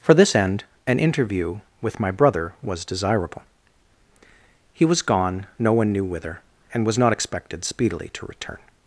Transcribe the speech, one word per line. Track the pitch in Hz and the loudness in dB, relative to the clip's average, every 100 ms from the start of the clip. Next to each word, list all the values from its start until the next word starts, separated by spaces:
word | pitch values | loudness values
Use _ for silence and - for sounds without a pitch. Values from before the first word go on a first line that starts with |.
For | - | 6
this | 156 202 | 6 6
end | 110 95 101 - _ - | 4 0 -2 -8 _ -4
an | 123 | 0
interview | 156 151 110 95 85 98 _ _ | 0 0 -2 -2 -4 -6 _ _
with | 113 - | -8 -2
my | 98 | -4
brother | 95 143 90 85 - | 2 2 2 -6 -8
was | 110 87 | -8 -8
desirable. | - 95 98 110 85 - _ _ _ _ _ _ _ _ - _ _ _ _ | -6 -4 0 0 -2 -10 _ _ _ _ _ _ _ _ -20 _ _ _ _
He | _ | _
was | 165 170 | 2 2
gone | - 98 92 92 101 - | 2 0 0 -4 -10 -2
no | 110 | 2
one | 117 107 | 2 2
knew | 98 | 0
whither, | 95 85 82 - _ _ _ | -2 -6 -8 -12 _ _ _
and | 117 | -2
was | 110 110 | 0 4
not | 120 | 2
expected | 107 - 90 - 82 | 2 -4 -8 -10 -12
speedily | - - 113 85 - | -10 -2 -2 -2 -10
to | - - | -12 -14
return. | - - - _ _ | -14 -14 -16 _ _